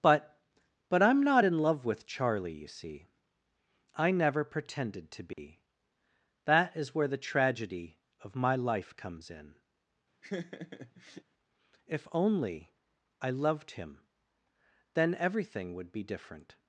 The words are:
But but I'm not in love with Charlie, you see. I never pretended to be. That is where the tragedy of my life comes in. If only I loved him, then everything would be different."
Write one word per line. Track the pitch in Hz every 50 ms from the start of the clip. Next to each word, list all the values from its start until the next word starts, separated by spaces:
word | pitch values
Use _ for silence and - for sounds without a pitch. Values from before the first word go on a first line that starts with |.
But | - 160 151 143 - - _ _ _ _ _ _ _ _ _ _ _ _
but | 180 180
I'm | 196 226 269 277 277
not | 285 277 254
in | 214 190 170 156
love | 151 156 160 143 123
with | 117 107 - -
Charlie, | - - - 131 120 110 101 92 85
you | 80 76 76
see. | 73 - - - 80 76 71 80 _ _ _ _ _ _ _ _ _ _ _ _ _ _ _ _ _ _
I | - 156 175
never | 190 180 165 147 135 151
pretended | 147 147 - 156 - - - 143 131 107 95 95 80 -
to | - -
be. | 92 85 - - 73 73 78 _ _ _ _ _ _ _ _ _ _ _ _ _ _ _ _ _ _
That | - 151 165 180 175 -
is | 165 147 127 -
where | 156 147 139
the | 139 131
tragedy | - - - 143 131 131 123 110 113 92 92 87 85 82 _ _ _ _ _ _
of | - 101 -
my | 127 127 127 131
life | 131 123 120 113 101 90 - -
comes | - - 95 85 80 78 -
in. | 85 78 76 73 76 _ _ _ _ _ _ _ _ _ _ _ _ _ - - 202 175 175 - - - 175 - - - 127 120 _ - - - - - _ _ _ _ _ _ _ _ _ _ _ _ _
If | - 160 147 - -
only | - 165 185 214 214 185 131 98 82 78 82 _ _ _ _ _ _ _ _ _ _ _
I | - 131
loved | 127 135 143 156 156 147 - -
him, | - - 87 76 71 - _ _ _ _ _ _ _ _ _ _ _ _ _ _ _ _ _ _
then | _ 165 160 165 180
everything | - 175 180 196 226 175 - - 107 92 87 87
would | 90 90 90
be | - 110
different." | 98 101 104 87 - - 85 76 78 - - _ _